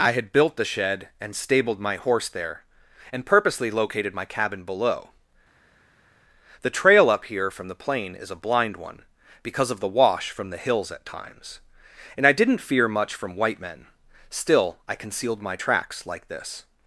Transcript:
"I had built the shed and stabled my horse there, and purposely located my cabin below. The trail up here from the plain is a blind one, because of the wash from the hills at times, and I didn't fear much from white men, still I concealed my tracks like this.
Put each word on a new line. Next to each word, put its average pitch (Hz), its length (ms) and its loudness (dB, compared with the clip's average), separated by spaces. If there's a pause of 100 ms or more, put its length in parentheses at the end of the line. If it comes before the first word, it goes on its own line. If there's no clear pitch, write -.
"I 120 120 2
had 117 200 -4
built 151 220 4
the 110 100 -2
shed 98 440 -4 (100)
and 107 160 -10
stabled 120 440 0
my 101 160 -4
horse 117 320 0
there, 85 360 -10 (480)
and 104 120 -8
purposely 190 460 2
located 104 460 -2
my 95 100 -8
cabin 101 380 -6
below. 95 480 -4 (1500)
The 127 80 -2
trail 190 400 8
up 104 160 2
here 98 240 -4
from 92 180 -12
the 92 80 -10
plain 104 400 -6
is 95 140 -16
a 90 160 -12
blind 113 320 0
one, 85 260 -16 (380)
because 120 280 -2
of 104 120 -6
the 98 100 -2
wash 104 380 4
from 98 220 -8
the 87 60 -10
hills 110 320 -2
at - 140 -14
times, - 560 -16 (560)
and 135 100 2
I 143 60 8
didn't 214 320 2
fear 123 240 4
much 107 260 -2
from 92 220 -10
white 95 240 -2
men, 80 280 -14 (420)
still 107 480 2 (100)
I 104 80 -6
concealed 110 460 -6
my 95 160 -8
tracks - 500 -2
like 87 220 -10
this. - 380 -12 (200)